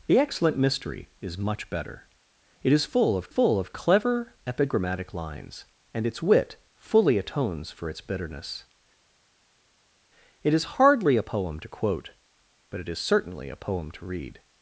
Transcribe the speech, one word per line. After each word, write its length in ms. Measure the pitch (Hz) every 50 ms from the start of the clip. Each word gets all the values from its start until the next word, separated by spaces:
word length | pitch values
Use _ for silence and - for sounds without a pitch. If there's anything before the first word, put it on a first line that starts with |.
| -
The 100 | - 170
Excellent 400 | 240 294 285 - - 170 160 -
Mystery 520 | - 131 135 - - - 78 67 - 85 _ _ _
is 160 | - 92 82
much 320 | 92 101 104 104 - - -
better. 380 | - 82 76 - - - - _ _ _ _ _ _ _ _ _ _ _ -
It 100 | 131 143
is 120 | 151 -
full 320 | - - 247 226 135 101
of 140 | 92 - -
full 320 | - - 254 175 113 98
of 140 | 90 -
clever 640 | - - - - 180 208 - 247 240 240 233 - _ _ _
epigrammatic 720 | - 127 - 143 135 - 107 90 90 92 90 92 - -
lines, 500 | 87 82 78 76 58 50 50 - - - _ _ _ _ _ -
and 100 | 113 110
its 160 | 117 110 -
wit 360 | 160 180 208 127 - - - _ _ _ _
fully 420 | _ _ - - 220 208 160 120
atones 540 | 101 90 - - 147 135 101 85 80 85 -
for 180 | - - 85 80
its 120 | 78 -
bitterness. 640 | - - 98 90 90 78 76 71 - - - - - _ _ _ _ _ _ _ _ _ _ _ _ _ _ _ _ _ _ _ _ _ _ _ _ _ _ _ _ _ _ _ _ _ _ _
It 120 | _ 151 151
is 220 | 160 - - - -
hardly 380 | 262 277 285 240 196 151 131
a 60 | 110
poem 400 | - - - 104 92 85 78 80
to 80 | - -
quote 440 | - - - 104 92 73 - - _ _ _ _ _ _ _ _ _ _ _ _
but 120 | - 92
it 60 | 85 87
is 100 | 82 -
certainly 500 | - - 202 208 - 82 90 71 65 67
a 80 | 67
poem 340 | - - - 98 87 78 76
to 140 | - - 87
read. 380 | 92 92 87 69 58 52 - _ _ _ _